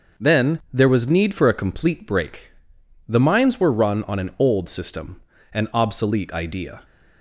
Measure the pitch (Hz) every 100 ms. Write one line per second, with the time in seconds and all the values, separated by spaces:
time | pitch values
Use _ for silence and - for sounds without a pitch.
0 | _ _ 127 156 127 160 - 127 131 127
1 | 117 175 208 - 131 104 98 - 165 160
2 | - 98 76 - - - _ - _ -
3 | - 117 139 208 269 240 180 110 107 104
4 | 107 101 90 - 135 101 87 - 87 -
5 | 78 87 _ _ _ 110 110 117 113 -
6 | 104 107 85 85 82 92 78 - _ _
7 | _ _